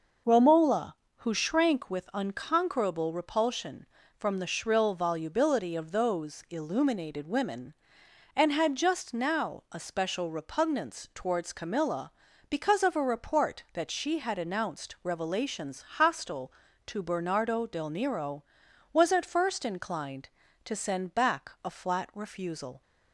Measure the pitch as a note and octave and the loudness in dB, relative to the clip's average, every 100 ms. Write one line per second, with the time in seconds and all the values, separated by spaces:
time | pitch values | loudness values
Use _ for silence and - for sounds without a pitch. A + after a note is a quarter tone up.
0 | _ _ A#3+ A#3 B3+ D#4+ D#4 F#3+ A#2+ - | _ _ 4 8 10 8 8 2 -2 -16
1 | _ _ A#3 G#3 - D#4+ E4 C4+ - F#3 | _ _ -2 -2 0 4 4 2 -2 -6
2 | - G3 G3 G3 - D#4+ F4+ C4+ G3 E3 | -4 -4 -4 -6 0 0 2 0 0 0
3 | D#3+ E3+ E3+ A3 A#3 - - C3 - _ | -2 -4 -2 0 2 0 -10 -14 -18 _
4 | _ _ G#3 G3 F3+ - A3+ A3 G#3+ F3 | _ _ -2 -2 -4 -4 2 4 4 2
5 | F3 E3+ D#3+ F#3 D#4 B3+ F3+ E3 D#3+ G3+ | 0 0 -2 2 4 2 0 -4 -2 0
6 | A#3+ F3+ D3+ - - E3 D#3 G#3 C#4+ G#3+ | 0 0 -4 -12 -10 -10 -2 2 2 0
7 | D#3+ D3 D3+ A#3+ A3+ A#2+ B2+ - _ - | -6 -8 -4 -2 -2 -6 -12 -18 _ -20
8 | - - _ - D#4 D4 D#4+ C4+ F4 F4+ | -20 -20 _ 2 4 4 2 4 2 0
9 | - A#3 C4+ D#4+ G3 - _ E3 - - | -4 -2 0 0 -2 -6 _ -12 -6 -2
10 | F#3+ - E3+ D#3+ - - D#4+ C4+ C3+ - | -2 -2 -4 -6 -4 0 2 0 -4 -12
11 | - - F3+ F3 E3+ - E3 A#3 D4+ C#3 | -16 -8 -2 -2 -2 -10 -4 0 0 -2
12 | C#3+ _ _ _ _ C#4+ - G#4 F#4 D#4+ | -8 _ _ _ _ -2 2 4 4 2
13 | C4 A3+ - D4+ B3+ - - - D#3+ - | 0 -2 0 2 2 -2 -10 -8 -6 -6
14 | C#4+ D#4+ A#3 F#3+ E3 G3+ G#3+ C#3+ - - | -4 -4 -2 -4 -2 -2 -4 -6 -16 -8
15 | F3 E3+ E3 F#3+ G#3+ - C#3+ C#3+ - - | -6 -4 -2 -2 -2 -6 -8 -10 -16 2
16 | D#4+ D#4+ - C#3+ - _ _ _ - G#3+ | 2 2 -8 -8 -10 _ _ _ -10 -8
17 | E3+ F3 F3 G3+ A3+ A3+ A3+ E3+ D#3 D#3+ | -2 -2 0 0 0 -2 -4 -6 -6 -4
18 | C#4 G#3 C#3+ C#3+ _ _ _ _ _ D#4 | -2 -2 -4 -8 _ _ _ _ _ 4
19 | E4+ F4+ E4+ E4+ F#4+ - A#3+ F#3 - E3+ | 6 4 2 0 0 0 -4 -6 -6 -6
20 | C#3+ C3+ - _ _ _ - G#3 - F#3 | -6 -10 -14 _ _ _ -8 -6 -2 -2
21 | F#3 A3+ B3 D3 - - F3+ - F#3 F3+ | 0 0 0 0 -8 -10 -10 -6 -2 -2
22 | - G#3 G#3+ - F#3 D#3 C3 C3 _ _ | -4 -10 -12 -8 -8 -6 -10 -14 _ _
23 | _ | _